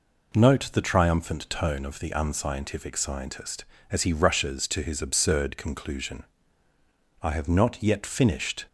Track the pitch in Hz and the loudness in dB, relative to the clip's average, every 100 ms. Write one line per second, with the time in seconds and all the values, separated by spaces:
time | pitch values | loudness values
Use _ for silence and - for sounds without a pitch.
0 | _ _ _ 110 123 135 - - - 95 | _ _ _ 6 8 6 2 -2 2 4
1 | 85 85 - 78 - - 82 69 69 - | 4 4 0 -8 -6 -4 -2 -2 -6 -8
2 | 85 76 76 71 78 69 71 78 - - | -6 -2 -2 -2 -4 -6 -6 -10 -8 -6
3 | - 67 65 - - - - - _ - | -4 -6 -8 -10 -12 -12 -14 -20 _ -2
4 | 92 78 90 - 71 67 - - 78 73 | 0 4 4 2 -4 -6 -4 -4 -4 -6
5 | 71 - - 76 69 - 73 71 - 67 | -2 0 2 2 0 -4 -8 -8 -6 -6
6 | - 64 - _ _ _ _ _ _ _ | -8 -10 -16 _ _ _ _ _ _ _
7 | _ _ 82 78 76 87 120 - 104 101 | _ _ -2 -2 2 4 4 2 0 0
8 | - - 123 71 - - - | -2 2 2 2 -6 -8 -10